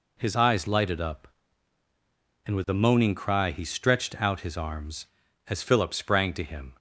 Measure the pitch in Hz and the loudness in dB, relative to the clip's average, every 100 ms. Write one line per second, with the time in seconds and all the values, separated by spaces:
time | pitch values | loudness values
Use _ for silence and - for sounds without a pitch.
0 | _ _ 113 113 120 104 101 104 101 82 | _ _ -4 2 2 2 0 0 0 -2
1 | 82 78 - _ _ _ _ _ _ _ | -4 -8 -16 _ _ _ _ _ _ _
2 | _ _ _ _ - 98 92 98 117 120 | _ _ _ _ -4 -2 0 4 6 6
3 | 110 92 - 98 92 80 82 - 127 123 | 4 0 0 0 0 -2 -8 0 2 2
4 | - - 104 95 90 82 78 78 76 78 | 0 -2 -2 -2 -6 -6 -6 -6 -8 -12
5 | - _ _ _ - 98 - 120 87 - | -16 _ _ _ -8 -8 2 2 2 -4
6 | - 98 95 - 80 78 67 - | 0 2 2 -4 -8 -10 -12 -16